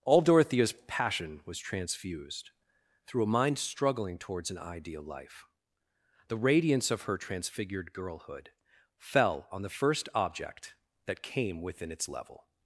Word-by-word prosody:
All 150 Hz, +6 st, +9 dB
Dorothea's 145 Hz, -9 st, +7 dB
passion 85 Hz, -10 st, -1 dB
was -, -, -7 dB
transfused 90 Hz, -5 st, -6 dB, 0.6 s
through 125 Hz, -, -1 dB
a 110 Hz, -1 st, +2 dB
mind 130 Hz, +4 st, +3 dB
struggling 130 Hz, -10 st, 0 dB
towards 90 Hz, -2 st, -6 dB
an 95 Hz, -, -8 dB
ideal 85 Hz, -3 st, -10 dB
life; 75 Hz, -1 st, -13 dB, 0.8 s
the 115 Hz, -1 st, -4 dB
radiance 140 Hz, -1 st, +5 dB
of 115 Hz, -4 st, -1 dB
her 100 Hz, -3 st, -2 dB
transfigured 95 Hz, -1 st, -6 dB
girlhood 90 Hz, -4 st, -10 dB, 0.5 s
fell -, -, +3 dB
on 95 Hz, -, -8 dB
the 100 Hz, -, -6 dB
first 145 Hz, +7 st, +1 dB
object -, -, -3 dB, 0.3 s
that -, -, -5 dB
came 100 Hz, -11 st, -3 dB
within 85 Hz, -2 st, -8 dB
its 80 Hz, -, -3 dB
level. -, -, -12 dB
100 Hz, 140 wpm, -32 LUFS, 85-130 Hz, 0.8 s, All